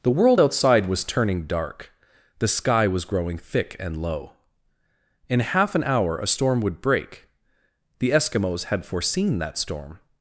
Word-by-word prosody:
The 125 - +3
world 245 - +6
outside 125 -7 +5
was 95 0 -1
turning 95 -9 -1
dark. - - -6 0.5
The - - +1
sky 110 -2 +2
was 95 -2 -1
growing 85 -2 -4
thick - - -4
and 85 -4 -7
low. 80 0 -6 0.9
In 125 - +1
half 190 - +1
an 170 -4 +1
hour 110 - 0
a - - -6
storm 130 -3 +2
would 100 -6 -4
break. - - -1 0.7
The 125 - 0
Eskimos 110 - +1
had 100 -4 -3
foreseen 180 - -1
that 80 - -6
storm. 75 +2 -6
100 Hz, 160 wpm, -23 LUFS, 85-135 Hz, 0.9 s, world